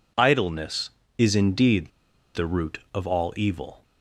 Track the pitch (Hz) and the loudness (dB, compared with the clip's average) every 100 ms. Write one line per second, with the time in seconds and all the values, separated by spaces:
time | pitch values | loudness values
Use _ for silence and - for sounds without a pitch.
0 | _ - 127 143 90 80 78 - - _ | _ 2 2 4 0 -4 -8 -10 -12 _
1 | _ - 113 104 98 95 127 101 76 _ | _ 0 2 4 2 4 2 2 -2 _
2 | _ _ _ - 82 87 80 - _ 101 | _ _ _ -6 -2 -2 -2 -8 _ -8
3 | 90 90 85 - 104 82 65 - _ _ | -2 -2 -2 -2 -4 -4 -12 -16 _ _